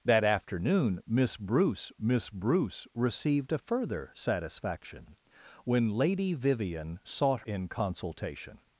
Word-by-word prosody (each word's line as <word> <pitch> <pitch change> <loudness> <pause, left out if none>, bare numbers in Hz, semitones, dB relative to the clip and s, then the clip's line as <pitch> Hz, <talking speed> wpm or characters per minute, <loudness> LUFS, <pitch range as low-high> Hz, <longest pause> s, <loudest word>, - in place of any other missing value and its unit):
That 110 -2 +6
afternoon 105 - +2
Miss 125 +2 +2
Bruce 100 -4 +1
Miss 120 +2 +1
Bruce 110 - 0
received 135 +4 +1
a 155 - +2
further 240 - -3
satisfaction - - -5 0.5
when 120 -3 +3
Lady 185 - +2
Vivian 95 - -1
sought 135 -5 +1
in 95 -4 -4
consultation. 90 -6 -5
120 Hz, 110 wpm, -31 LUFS, 100-140 Hz, 0.5 s, That